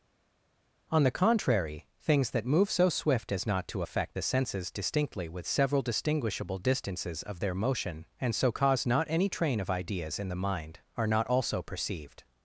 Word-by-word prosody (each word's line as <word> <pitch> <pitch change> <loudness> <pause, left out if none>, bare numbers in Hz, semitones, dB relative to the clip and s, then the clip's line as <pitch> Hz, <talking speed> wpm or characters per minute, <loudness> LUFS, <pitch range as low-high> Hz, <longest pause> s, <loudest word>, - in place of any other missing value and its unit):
On 160 -2 +5
the 130 - +6
contrary, 120 - +2
things 140 -5 +3
that 115 -1 -1
move 170 +10 +4
so 180 +1 +5
swift 140 -8 +1
as 100 0 -1
not 95 -4 -1
to - - -4
affect - - -3
the - - -5
senses 120 -9 0
distinctly 100 - -2
with 90 +1 -8
several 140 0 +3
distinguishable 115 - -1
distances 90 - -2
of 105 -4 -9
their 95 -2 -1
motion, 95 -7 -2
and 120 -4 0
so 130 +1 +3
cause 135 +1 +2
not 130 +7 +3
any 165 +5 +2
train 145 - 0
of 95 - -6
ideas 90 -4 -3
in 100 -2 -4
the 90 - -4
mind, 90 -4 -4 0.2
are 115 -2 +1
not 110 +1 +2
also 125 0 +1
perceived. 75 -4 -6
115 Hz, 180 wpm, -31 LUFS, 90-135 Hz, 0.2 s, the